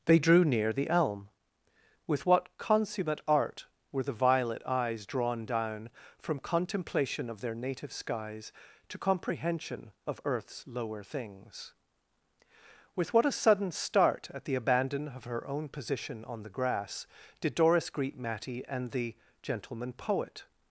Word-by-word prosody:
They 165 Hz, 0 st, +9 dB
drew 165 Hz, +4 st, +9 dB
near 110 Hz, -8 st, +2 dB
the 140 Hz, +5 st, -1 dB
elm. 120 Hz, -13 st, +2 dB, 0.8 s
With 145 Hz, -2 st, 0 dB
what 180 Hz, 0 st, +5 dB
consummate 210 Hz, -7 st, +1 dB
art 150 Hz, -1 st, +2 dB, 0.2 s
were 135 Hz, -2 st, -1 dB
the 140 Hz, -, -3 dB
violet 125 Hz, 0 st, +3 dB
eyes 120 Hz, -4 st, -1 dB
drawn 120 Hz, -2 st, -1 dB
down 110 Hz, -1 st, -2 dB, 0.3 s
from 155 Hz, -3 st, -3 dB
contemplation 170 Hz, -, -1 dB
of 110 Hz, -3 st, -9 dB
their 115 Hz, -2 st, -3 dB
native 130 Hz, +3 st, -6 dB
skies 110 Hz, -1 st, -6 dB, 0.4 s
to -, -, -8 dB
comprehension 165 Hz, -, -2 dB, 0.2 s
of -, -, -4 dB
earth's -, -, -3 dB
lower 110 Hz, -3 st, -6 dB
things! 100 Hz, -3 st, -9 dB, 1.2 s
With 175 Hz, +4 st, -1 dB
what 230 Hz, +3 st, +7 dB
a 290 Hz, -, +4 dB
sudden 205 Hz, -6 st, +4 dB
start -, -, +3 dB
at -, -, -9 dB
the 135 Hz, -, 0 dB
abandon 130 Hz, +4 st, +1 dB
of 130 Hz, -2 st, -12 dB
her 120 Hz, -1 st, -5 dB
own 145 Hz, +2 st, -4 dB
position 135 Hz, -4 st, -5 dB
on 115 Hz, -4 st, -8 dB
the 110 Hz, -, -11 dB
grass 100 Hz, -2 st, -2 dB, 0.3 s
did -, -, -1 dB
Doris 165 Hz, +1 st, +5 dB
greet 140 Hz, 0 st, -3 dB
Mattie 120 Hz, +1 st, -5 dB
and 125 Hz, -3 st, -5 dB
the 120 Hz, -3 st, -2 dB, 0.3 s
"gentleman 125 Hz, +1 st, -5 dB
poet!" -, -, -3 dB
130 Hz, 145 wpm, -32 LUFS, 115-155 Hz, 1.2 s, They